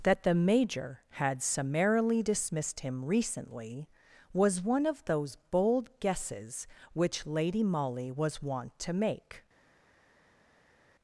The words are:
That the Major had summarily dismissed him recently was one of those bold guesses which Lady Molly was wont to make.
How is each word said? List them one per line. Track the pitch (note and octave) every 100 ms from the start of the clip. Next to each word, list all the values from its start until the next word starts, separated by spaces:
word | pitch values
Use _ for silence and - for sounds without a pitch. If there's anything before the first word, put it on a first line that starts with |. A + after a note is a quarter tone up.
That | F#3+ F#3+
the | F#3
Major | F3 F3+ A#3 A#3 - B2 C3 _
had | - C#3 C3
summarily | - - C3+ D3+ G3 A3+ A3+ A3+
dismissed | G#3+ G#3 - D#3 D3+ -
him | C3+ B2+
recently | C3+ A3 A3 - C3+ B2 A2+ B2 D3+ _ _ - _
was | F3+ G3+ F3+
one | F#3+ C4
of | D4+ C#4+
those | - D#3 C#3+ - _
bold | F3+ G#3 B3 A#3 _
guesses | G3+ F3+ - G#2 A2 - - - -
which | D3+ E3+ - -
Lady | D#3 E3 G#3+
Molly | G#3+ E3 C3+ B2 B2+
was | C3 D#3 -
wont | C#3+ C3 B2 _
to | -
make. | F3+ G#3+ B2+ _ - _ _ _ _ _ _ _ _ _ _ _ _ _ _ _ _